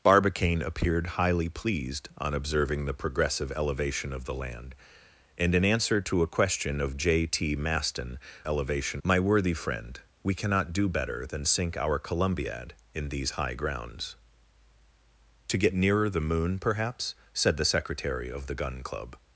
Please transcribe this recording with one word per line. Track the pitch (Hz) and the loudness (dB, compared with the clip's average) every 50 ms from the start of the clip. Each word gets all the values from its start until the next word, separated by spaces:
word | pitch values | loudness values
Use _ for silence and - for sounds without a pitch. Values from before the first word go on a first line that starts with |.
| _ | _
Barbicane | 98 98 101 98 98 90 - 95 85 85 82 69 | 10 8 10 8 4 0 2 0 2 2 2 0
appeared | - 82 - - 85 82 85 82 | -2 -2 0 2 2 2 2 0
highly | 87 - - 90 90 87 87 82 | -2 -2 2 2 4 4 2 0
pleased | 85 - - - 113 101 78 64 64 67 - - - - | -2 -6 -4 -2 -2 -2 -2 -2 -4 -6 -8 -10 -12 -10
on | - 73 73 73 | -6 -4 -2 -2
observing | 69 67 71 76 76 73 69 73 73 73 | -2 -2 0 0 0 2 2 0 -2 -2
the | 69 67 | -4 -4
progressive | - - 80 65 82 78 71 - - 73 67 | -4 -6 -4 0 0 0 0 0 -2 -4 -4
elevation | 65 69 76 73 69 65 73 71 69 - - 71 67 | -2 -2 -2 -2 0 -2 -2 -2 -2 -4 -6 -6 -6
of | 65 62 | -6 -6
the | 71 64 | -6 -6
land; | 64 67 64 60 58 60 65 65 - - - - - - - - _ _ _ _ | -6 -6 -8 -8 -10 -12 -14 -16 -18 -20 -20 -20 -20 -20 -20 -20 _ _ _ _
and | - 87 87 87 | 0 2 4 4
in | 90 92 | 4 6
answer | 101 107 113 - - 113 104 | 4 4 2 2 2 2 0
to | 95 - 98 87 82 | 2 2 2 2 2
a | 80 - | 2 4
question | - 101 95 - - - 78 71 71 | 2 2 2 2 -2 -2 -2 -2 0
of | 76 69 69 | -2 -2 -2
J | 69 87 87 82 82 82 | 0 2 2 4 4 2
T | 78 - - 85 76 73 | 0 -2 -2 0 -2 -2
Maston, | 71 73 80 80 76 - - - - 62 62 64 69 - - - - | -2 0 0 0 0 -2 -2 -4 -6 -8 -8 -10 -12 -14 -16 -20 -10
elevation: | - 78 76 73 69 67 73 69 67 - - 71 | -4 -2 -2 -2 0 0 -2 -2 -2 -4 -6 -4
"My | - 90 92 90 | 0 2 2 4
worthy | 92 98 107 104 92 90 85 | 4 4 4 4 4 2 0
friend, | 80 - - 64 57 57 55 64 - - _ _ _ | 0 -2 -4 -4 -4 -6 -10 -12 -14 -16 _ _ _
we | - 98 90 | -2 -2 -2
cannot | - - 104 98 95 87 82 85 | 0 0 0 2 0 0 0 0
do | 98 101 | 0 0
better | 95 82 78 65 62 58 58 65 | 2 2 0 -2 -2 -4 -6 -6
than | 67 - 73 71 | -6 -6 -2 0
sink | - - - 90 85 - - | 0 2 2 0 -2 -2 -2
our | 71 78 76 71 | 0 0 0 0
Columbiad | - - 85 85 92 95 90 76 65 57 55 58 60 58 - - _ _ | -2 -2 0 2 2 2 2 0 -2 -4 -6 -8 -12 -14 -16 -20 _ _
in | _ 78 76 71 | _ -6 -4 -2
these | 69 69 67 64 - - | -2 -2 -4 -4 -2 -4
high | 71 64 62 | -4 -4 -4
grounds." | 57 71 78 69 60 58 57 57 - - - - - - - _ _ _ _ _ _ _ _ _ _ _ _ _ _ _ _ _ _ - _ _ _ _ - | -4 -4 -4 -4 -4 -8 -10 -10 -10 -12 -12 -12 -18 -20 -20 _ _ _ _ _ _ _ _ _ _ _ _ _ _ _ _ _ _ -20 _ _ _ _ -4
"To | - | 0
get | 98 107 98 | 2 2 2
nearer | 95 92 92 98 101 107 107 104 | 4 4 4 4 4 4 2 2
the | 95 82 | 0 0
moon, | 78 78 82 82 82 87 92 95 | 0 2 2 2 2 0 -2 0
perhaps?" | - 117 107 104 110 117 - - - - - - - - | -2 -2 0 0 -2 -4 -4 -6 -8 -8 -8 -12 -20 -10
said | _ - - 107 80 | _ 2 2 2 4
the | 73 78 - | 4 0 2
secretary | - 78 67 - 71 - - 71 65 62 60 62 | 2 0 -2 -2 -8 -4 -4 -4 -4 -4 -6 -6
of | 64 69 69 69 | -8 -8 -6 -6
the | 69 | -6
Gun | 65 73 67 64 64 | -4 -4 -6 -6 -8
Club. | 62 - - 52 55 60 - - _ _ _ | -8 -8 -8 -8 -10 -12 -16 -20 _ _ _